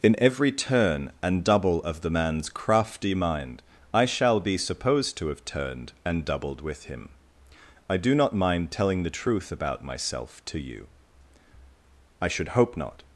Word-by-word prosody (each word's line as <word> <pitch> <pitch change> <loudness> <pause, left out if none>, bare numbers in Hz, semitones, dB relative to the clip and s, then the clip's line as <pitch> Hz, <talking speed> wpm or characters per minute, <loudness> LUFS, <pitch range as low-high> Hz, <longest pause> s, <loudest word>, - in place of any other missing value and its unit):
In 110 +1 +8
every 130 +3 +5
turn 110 - +2
and 90 0 0
double 95 -4 +4
of 80 -1 -5
the 85 - -2
man's 80 -1 -1
crafty 110 0 +1
mind 80 -9 -3 0.3
I 115 +3 +6
shall 125 -3 +3
be 100 -2 -1
supposed 130 +9 +1
to 80 - -4
have 75 - -7
turned 65 -3 -7
and 85 -3 -2
doubled 70 -1 -4
with 75 -1 -8
him. - - -13 0.8
I 95 - +1
do 125 +9 +3
not 140 -4 +4
mind 90 -4 +1
telling 95 -3 0
the 85 - -3
truth - - -2
about - - -4
myself - - -6
to 80 - -6
you." 65 -4 -12 1.3
"I - - 0
should - - -3
hope 120 0 +3
not." 75 -6 -8
90 Hz, 165 wpm, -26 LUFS, 80-110 Hz, 1.3 s, In